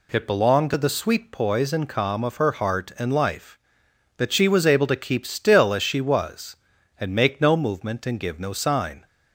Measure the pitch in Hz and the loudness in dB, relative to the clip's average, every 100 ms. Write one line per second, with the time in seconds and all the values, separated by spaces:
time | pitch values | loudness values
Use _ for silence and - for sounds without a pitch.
0 | _ 113 - 101 113 135 151 151 135 - | _ -4 -2 0 4 4 2 0 -2 -2
1 | - 226 - - 107 107 139 156 147 - | -2 -2 -4 -4 -2 0 0 -2 -4 -4
2 | 98 104 120 - 151 - 98 95 92 - | -4 -2 -6 0 -2 0 -2 -2 -4 -8
3 | 120 143 127 - - - _ _ _ _ | -2 0 0 -4 -16 -20 _ _ _ _
4 | _ _ 123 - 196 196 160 139 139 131 | _ _ -2 2 2 4 4 4 2 -2
5 | - 123 - - - 208 107 101 - 139 | -2 -4 -4 -2 4 6 6 0 -2 -2
6 | 135 131 82 - - - _ _ _ _ | 0 0 -2 -12 -20 -20 _ _ _ _
7 | 98 101 135 - 151 165 131 95 107 113 | -4 2 2 4 2 2 -2 -4 -6 -6
8 | 127 117 92 80 98 95 151 143 82 71 | -6 -4 -6 -6 -8 -4 -2 -2 -4 -10
9 | _ _ _ | _ _ _